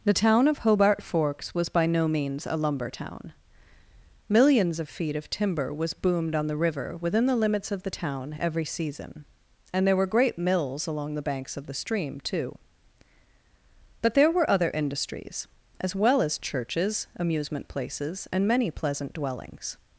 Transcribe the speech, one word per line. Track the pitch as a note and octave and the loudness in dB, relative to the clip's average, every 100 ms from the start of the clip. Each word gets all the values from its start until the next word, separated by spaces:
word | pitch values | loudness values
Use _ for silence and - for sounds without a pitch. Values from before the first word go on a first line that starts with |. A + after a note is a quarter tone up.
The | - | 2
town | G3 A3 A3 C#4 | 2 4 6 4
of | D4+ | 4
Hobart | A3+ G#3 G3+ G3+ | 2 4 4 2
Forks | - E3+ D3 C#3+ - | -2 0 0 -2 -6
was | F3 E3+ | -4 0
by | F3 | 2
no | E3 E3 D#3+ | 2 2 2
means | D#3 C#3 C#3 - | 0 -2 -4 -4
a | D#3 | -2
lumber | D3+ C#3 A#2+ | 0 -2 -6
town. | - - - E3 - _ - - - - - - - - | -8 -10 -10 -14 -18 _ -20 -20 -20 -20 -20 -20 -20 2
Millions | G#3+ C#4 C4+ F3 E3 | 6 8 6 4 0
of | D3+ | -6
feet | - D#3+ | -4 -4
of | D3 - | -4 -6
timber | - G#3 D#3+ C3+ | -2 0 0 -2
was | D3 E3 | -2 -4
boomed | - F#3 F3 E3 | 0 0 0 0
on | D#3 D3+ | 0 -2
the | D3+ | 0
river | E3 D3+ B2 E3 | 0 0 -8 -4
within | E3+ G#3 B3+ | 0 2 2
the | |
limits | B3 G#3+ G#3 - | 2 2 0 -2
of | F#3+ | -6
the | F#3+ | -6
town | - D#3+ C3+ C3 D3+ | -4 -4 -4 -6 -2
every | E3+ D#3+ | -2 0
season, | D#3 - D#3 C#3+ - - - _ _ _ _ | -4 -4 -6 -6 -12 -14 -18 _ _ _ _
and | F#3 F#3+ | 2 4
there | F#3+ | 4
were | F#3+ | 4
great | A3 C4 - | 4 2 2
mills | F3 F#3 C#3 C#3+ - | 0 2 0 -4 -4
along | D3+ D3 D3 | -4 -4 -4
the | |
banks | C#3+ C3+ C3 - | -4 -4 -6 -10
of | D3 | -8
the | |
stream, | C#3 - A3 D3 - | -10 -4 -4 -2 -6
too. | - F3+ C3 - _ _ _ _ - _ _ _ _ _ _ - - _ | -4 -4 -4 -8 _ _ _ _ -20 _ _ _ _ _ _ -20 -20 _
But | A#3 | 2
there | C#4 D#4 | 6 6
were | F4 - | 4 2
other | G3 E3+ | 2 2
industries, | D#3 D3 - - - - - - _ _ _ | 0 -2 -2 -6 -8 -10 -12 -12 _ _ _
as | F3+ F#3+ | -4 2
well | A3 C#4 | 2 4
as | D#3 - | 2 -2
churches, | - C3 A#2 E3 G3 G#3 - - | -4 -4 -4 -2 -2 -4 -8 -4
amusement | F3 D#3+ D3 C#3+ - | -2 0 -2 -6 -6
places | C#3+ C3+ - D3 F#3+ - | -6 -6 -6 -6 -6 -4
and | F#3 G3+ | 0 2
many | B3 G#3 | 2 0
pleasant | - D3+ C#3+ C#3 | -2 -4 -2 -6
dwellings. | - C#3 B2+ - - - - _ | -4 -4 -6 -10 -12 -14 -14 _